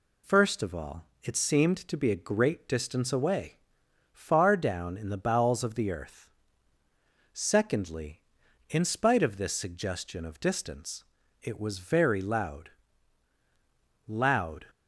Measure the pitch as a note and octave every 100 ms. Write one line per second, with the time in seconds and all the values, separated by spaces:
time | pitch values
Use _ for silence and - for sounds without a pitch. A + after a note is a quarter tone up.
0 | _ _ - G3 G3+ - G2 E2+ D2+ D#2+
1 | - _ - - - D3 D#3+ F#3 - D3+
2 | C3+ F#2+ - G#2 C3 E3+ - B2 - B2+
3 | B2+ C3 D3 F#3 D#2 _ _ _ _ _
4 | _ _ - D#3+ F#3 G3+ D3 F2 F2 A2+
5 | G2+ G2+ A#2 A#2 A#2+ A#2 A#2+ A2+ G#2 D#2+
6 | - - - _ _ _ _ _ _ _
7 | _ _ _ - - G#3 G#3+ G#2+ F2+ D#2+
8 | D2+ D#2 _ _ _ _ _ D#3 F3 -
9 | A3 B3 C#3+ G2 F#2+ - F#2+ F2 G2 F2
10 | - F2+ E2 D#2+ F3+ F#3 - C#2+ - -
11 | _ _ _ _ - G#2+ G#2+ F#2 F#2 E3
12 | D#3+ G2+ F#2+ A2 F2+ D2 - _ _ _
13 | _ _ _ _ _ _ _ _ _ _
14 | - A2 C3 B2+ E2 D2+ - _